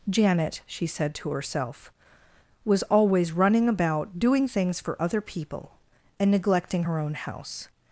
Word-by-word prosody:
'Janet,' 185 -6 +2
she 170 - -5
said 150 -2 -3
to - - -6
herself, - - -5 0.7
'was 200 -2 +3
always 195 -5 +4
running 200 +7 +4
about 175 -4 -1
doing 270 +4 +4
things 190 -8 -1
for - - -7
other 175 +6 0
people, 170 -6 -10 0.5
and 200 0 +3
neglecting 185 -3 +1
her 170 -1 -2
own 150 0 -3
house. - - -9
185 Hz, 145 wpm, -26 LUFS, 165-210 Hz, 0.7 s, always